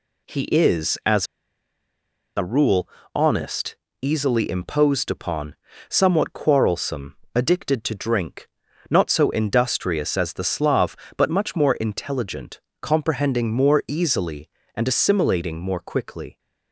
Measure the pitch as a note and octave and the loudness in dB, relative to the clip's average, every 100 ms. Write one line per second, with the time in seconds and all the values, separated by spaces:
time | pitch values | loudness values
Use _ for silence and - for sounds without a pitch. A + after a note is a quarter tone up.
0 | _ _ _ C#3+ - D#3 D3+ E2+ D#2 - | _ _ _ -6 0 4 4 2 -2 -2
1 | - G#2+ - _ _ _ _ _ _ _ | 2 0 0 _ _ _ _ _ _ _
2 | _ _ _ - F#2 B2+ C#3 F#2+ - - | _ _ _ -4 0 2 4 2 0 -16
3 | _ - D#3 G#2 - - - - _ _ | _ 0 2 0 -4 -8 -10 -12 _ _
4 | C#3 D3+ C3+ A#2 - F2+ F2 D3 D3 C#3 | -4 -2 0 0 0 -4 -4 2 2 2
5 | - F2+ - D#2+ D2+ - _ - - - | -4 -6 -4 -4 -6 -12 _ -20 -6 0
6 | F#3+ E3+ C#3+ - - C#3+ A2 F2 - C#2+ | 2 2 0 -2 2 4 4 2 -4 -8
7 | C#2 - - B2 C3 F3 - C3 - F#2+ | -10 -14 -4 -2 0 -2 0 -4 -2 -6
8 | A2+ A2 E2 - - _ _ _ - D#3+ | 0 0 -2 -10 -20 _ _ _ 0 2
9 | G3 - C#3 - G#2+ B2 B2+ - F#2+ D#2+ | 2 2 2 2 2 2 2 -2 -2 -2
10 | D2 - F2 - F#2 - D3+ B2+ F2+ - | -2 -2 -2 -4 -6 -2 2 2 0 -2
11 | - - C#3 E3+ - E3 C#3+ - A2 G#2 | -20 -2 0 0 -2 0 2 2 -2 -4
12 | - C3+ G#2+ D2 - - _ _ - D#3 | -6 -4 -4 -8 -10 -18 _ _ 0 0
13 | D3 C3 C#3+ B2 A2+ A2+ C#3 D3 - D3+ | 0 0 0 0 0 2 4 2 0 -2
14 | E3 G#2+ E2+ D2 D2+ _ _ - A#2+ - | 0 0 -2 -6 -14 _ _ -4 -2 0
15 | - G#3 C#3 F2+ E2+ D#2+ F#2 F#2 - C3+ | 0 2 2 0 -2 -6 -4 -6 -4 -6
16 | - E2+ D2 _ _ _ _ | -6 -12 -12 _ _ _ _